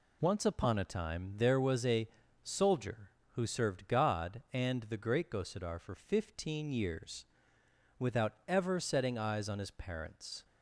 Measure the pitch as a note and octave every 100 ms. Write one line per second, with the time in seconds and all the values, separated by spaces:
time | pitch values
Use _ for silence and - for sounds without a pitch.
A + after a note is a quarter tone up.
0 | _ _ E3 G#3 G#3+ - B2 G#2+ F#2 F#2+
1 | E2 E2+ F#2 G#2 A#2+ C3+ C3 B2+ B2 A2+
2 | A2+ - _ _ - - G3 E3 G2+ G#2+
3 | G2+ _ _ - A2+ - A2 F#2 - A#2+
4 | D3 F2 E2+ A2+ - C3 B2+ B2+ A2 A2
5 | A2+ C3+ F3 G#2 F2 F#2+ F2 E2+ - G2
6 | - G#3 - - D#3 D3+ D3+ B2+ F#2+ D#2+
7 | - - - _ _ _ _ _ _ _
8 | B2+ A#2+ G#2+ - - F#3 F3+ F3+ - C#3+
9 | B2+ A#2+ G#2+ G#2+ G#2 G2+ G2 - - D#2+
10 | D#2 - - - - _